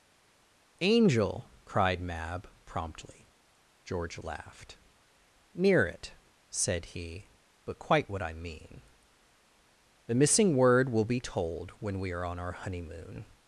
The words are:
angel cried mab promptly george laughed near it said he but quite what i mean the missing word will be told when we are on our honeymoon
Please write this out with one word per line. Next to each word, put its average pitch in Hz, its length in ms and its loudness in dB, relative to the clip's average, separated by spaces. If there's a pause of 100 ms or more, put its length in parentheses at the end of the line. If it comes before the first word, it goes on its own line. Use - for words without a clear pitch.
(800)
angel 160 680 4 (140)
cried 92 360 2
mab 87 480 -6 (160)
promptly - 640 -10 (560)
george 85 340 -6
laughed - 600 -12 (760)
near 175 320 4
it - 280 -12 (360)
said - 360 -2
he 85 420 -12 (380)
but - 120 -8
quite - 320 0
what 95 120 -6
i 82 120 -6
mean 82 480 -14 (1200)
the 117 80 -2
missing 147 420 6
word 127 340 6
will 110 140 4
be 120 160 0
told 85 500 -6 (100)
when 98 200 -4
we 95 120 -4
are 87 120 -4
on 87 160 -6
our 90 120 -6
honeymoon 87 760 -10 (220)